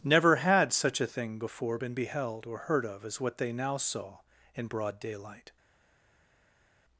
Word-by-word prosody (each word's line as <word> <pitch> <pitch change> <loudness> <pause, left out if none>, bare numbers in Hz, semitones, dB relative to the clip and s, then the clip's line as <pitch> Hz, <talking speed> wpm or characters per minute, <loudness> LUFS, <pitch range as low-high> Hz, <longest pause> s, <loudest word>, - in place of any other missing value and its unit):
Never 160 +2 +8
had 190 +3 +5
such 135 -3 +3
a - - +2
thing 115 -4 -6
before 115 +1 -4
been 120 +1 -6
beheld 120 -3 -4
or 115 -1 -7
heard 145 0 0
of 100 -2 -10
as 110 -1 -6
what 120 -2 -3
they 125 -3 -2
now 135 +3 -2
saw 140 0 -3 0.4
in 120 -1 -6
broad 105 -2 -4
daylight. 105 -1 -11
120 Hz, 165 wpm, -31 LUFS, 110-140 Hz, 0.4 s, Never